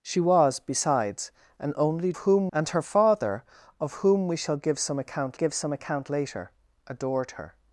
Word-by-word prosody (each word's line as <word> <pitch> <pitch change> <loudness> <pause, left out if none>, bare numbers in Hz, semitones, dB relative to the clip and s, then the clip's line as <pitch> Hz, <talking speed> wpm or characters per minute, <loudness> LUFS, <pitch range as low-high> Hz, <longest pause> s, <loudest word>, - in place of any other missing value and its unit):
She 185 - -2
was, 170 -7 +5
besides, 130 - -1 0.3
an 145 +1 -4
only 160 +4 +1
whom, 195 -2 +3
and 155 0 -1
her 165 -3 0
father, 210 +3 +3 0.4
of - - -4
whom 195 -2 +3
we 170 - -1
shall 155 -2 -2
give 150 0 -1
some 140 -1 -1
account 130 0 -6
give 160 -3 -1
some 150 -2 -2
account 140 0 -6
later, 140 -11 -5 0.4
adored 130 -1 -4
her. - - -14
150 Hz, 170 wpm, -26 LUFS, 135-175 Hz, 0.4 s, was